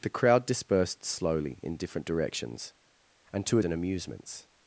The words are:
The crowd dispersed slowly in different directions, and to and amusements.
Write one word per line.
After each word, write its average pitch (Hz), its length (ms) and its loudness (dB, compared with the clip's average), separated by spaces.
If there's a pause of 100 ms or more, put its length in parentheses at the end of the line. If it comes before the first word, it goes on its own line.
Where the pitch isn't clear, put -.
The 110 80 -2
crowd 123 380 6
dispersed 95 560 0
slowly 78 580 -2
in 82 160 -6
different 82 300 -6
directions, 62 680 -4 (580)
and 98 140 -4
to 117 200 4
and 82 80 0
amusements. 85 760 -6 (180)